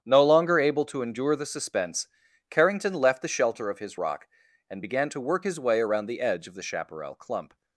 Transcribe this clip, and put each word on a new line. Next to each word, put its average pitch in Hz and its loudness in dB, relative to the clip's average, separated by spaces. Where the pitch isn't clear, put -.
No 135 8
longer 165 6
able 143 2
to 139 -6
endure 127 -2
the 143 -8
suspense, 95 -4
Carrington 190 2
left 131 2
the 165 -6
shelter 117 -2
of 101 -8
his 101 -10
rock 78 -6
and 95 -10
began 127 -2
to 143 -10
work 175 -4
his 185 -6
way 117 2
around 107 0
the 120 -6
edge 95 -2
of 92 -18
the 95 -12
chaparral 78 -8
clump. 92 -10